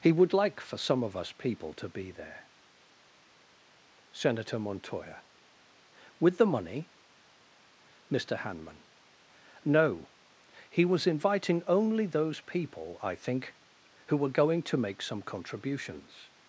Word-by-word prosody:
He 165 Hz, -, +8 dB
would 175 Hz, +2 st, +6 dB
like 200 Hz, +1 st, +3 dB
for -, -, -9 dB
some 130 Hz, -4 st, +2 dB
of 105 Hz, -4 st, -5 dB
us -, -, -6 dB
people -, -, -5 dB
to -, -, -9 dB
be 95 Hz, -1 st, -10 dB
there. 90 Hz, -, -15 dB, 1.6 s
Senator 115 Hz, 0 st, -1 dB
Montoya. 100 Hz, -4 st, -8 dB, 1.0 s
With 175 Hz, +2 st, +5 dB
the 235 Hz, -, +9 dB
money? 160 Hz, -5 st, -3 dB, 1.2 s
Mister -, -, -1 dB
Hanman. 80 Hz, -2 st, -10 dB, 0.8 s
No, 150 Hz, -, +4 dB, 0.6 s
he 170 Hz, -, +5 dB
was 180 Hz, 0 st, +3 dB
inviting 180 Hz, +1 st, +2 dB
only 220 Hz, +4 st, +4 dB
those 155 Hz, -4 st, 0 dB
people, 155 Hz, -, -6 dB
I -, -, -2 dB
think 130 Hz, +1 st, -5 dB, 0.5 s
who 150 Hz, -, +3 dB
were 145 Hz, -1 st, +1 dB
going 155 Hz, +5 st, +4 dB
to -, -, -1 dB
make 100 Hz, -5 st, -2 dB
some 105 Hz, -, -5 dB
contributions. 135 Hz, +6 st, -8 dB
150 Hz, 125 wpm, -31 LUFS, 115-175 Hz, 1.6 s, the